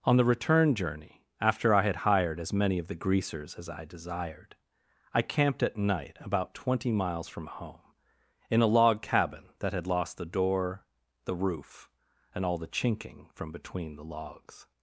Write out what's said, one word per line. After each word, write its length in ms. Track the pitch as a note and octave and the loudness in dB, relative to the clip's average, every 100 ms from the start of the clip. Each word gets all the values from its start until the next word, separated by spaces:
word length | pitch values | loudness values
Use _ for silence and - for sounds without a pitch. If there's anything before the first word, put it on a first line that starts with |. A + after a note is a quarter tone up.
On 140 | - B2 | 6 4
the 80 | |
return 480 | A#2+ A#2+ - D#3+ D#3+ | 4 2 4 4 4
journey, 540 | G#2+ E2+ D2+ - - _ _ | 2 -2 -4 -14 -20 _ _
after 340 | A2 - A#2 | 0 2 4
I 80 | G2+ | 4
had 240 | G2+ G2 G#2+ | 4 0 2
hired 320 | G2+ E2+ D#2+ | 2 2 -2
as 140 | E2 | -4
many 260 | G2 G2+ F2+ | 0 2 0
of 80 | E2+ | -2
the 80 | |
greasers 600 | E2+ F#2+ F#2+ - D#2 D2 | -4 2 2 0 -8 -10
as 140 | - E2+ | -12 -10
I 140 | - | -10
desired, 720 | D#2+ E2+ E2+ F2 E2+ D#2 - - _ _ _ _ _ | -12 -12 -8 -6 -6 -8 -18 -20 _ _ _ _ _
I 80 | B2 | -2
camped 400 | - - C#3+ - | 0 2 2 2
at 140 | A#2+ | -2
night 400 | - G2+ F2 C2 - | 0 0 0 -4 -12
about 340 | G#2 G2 F#2 | -2 -2 -2
twenty 380 | - - B2+ B2+ | -6 -2 -2 0
miles 340 | G#2+ F#2 E2+ E2 | 0 0 -4 -6
from 200 | - D#2 | -10 -10
home, 340 | - - - _ _ _ _ _ _ _ | -12 -12 -14 _ _ _ _ _ _ _
in 120 | A#2 | 2
a 60 | A2+ | 4
log 340 | A2+ A#2 A2 | 6 6 4
cabin 480 | - A2+ E2 - - _ | 0 2 2 -4 -18 _
that 140 | G2 | -4
had 140 | F2 E2+ | -4 0
lost 300 | F2+ E2+ - | 0 -2 -6
the 80 | |
door, 600 | E2+ F#2+ F#2 F#2+ F#2 F#2+ _ _ _ _ | -4 0 2 2 -2 -6 _ _ _ _
the 100 | - | -8
roof 540 | F2+ F#2+ D#2+ - - - _ _ _ _ | -2 0 -2 -10 -20 -20 _ _ _ _
and 120 | - | -4
all 120 | F#2 E2+ | -2 -2
the 100 | E2 | -4
chinking 640 | - B2 G#2+ - - - | -2 0 -2 -6 -16 -20
from 160 | - D#2 | -10 -8
between 460 | D#2+ - F#2 D#2+ D2+ | -8 -8 -8 -8 -10
the 80 | |
logs. 640 | D#2 D#2 D2+ - - - - _ | -10 -10 -10 -14 -20 -20 -20 _